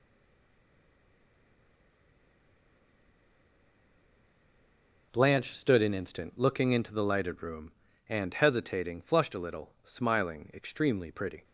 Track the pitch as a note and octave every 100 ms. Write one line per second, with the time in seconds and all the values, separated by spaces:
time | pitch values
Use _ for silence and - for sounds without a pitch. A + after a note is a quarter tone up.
0 | _ _ _ _ _ _ _ _ _ _
1 | _ _ _ _ _ _ _ _ _ _
2 | _ _ _ _ _ _ _ _ _ _
3 | _ _ _ _ _ _ _ _ _ _
4 | _ _ _ _ _ _ _ _ _ _
5 | _ A#2 C3+ C#3 - - - B2 G#2+ F#2+
6 | F2 - E2 - B2+ - B2+ B2 A2 G#2+
7 | G2+ G2+ F2+ D#2+ E2 D#2 D#2 _ _ _
8 | - A2 F#2 - D3+ A#2 - F#2+ E2+ E2+
9 | - E3 D3 G2+ E2+ E2 D2 _ - -
10 | A#2+ A2 F2+ D#2 D2 D#2+ - - D3+ G2+
11 | E2 - G2 D#2 _